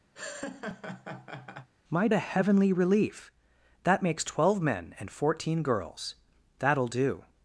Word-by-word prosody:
"My 230 - +2
a - - +5
heavenly 195 +1 +3
relief. 185 +3 +1 0.5
That 185 +2 +4
makes 160 -4 0
twelve 190 +7 +2
men 115 - -3
and 100 -3 -12
fourteen 160 +2 -1
girls. 115 - -3 0.4
That'll 135 -2 +2
do." 125 +2 -2
160 Hz, 105 wpm, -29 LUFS, 130-190 Hz, 0.5 s, a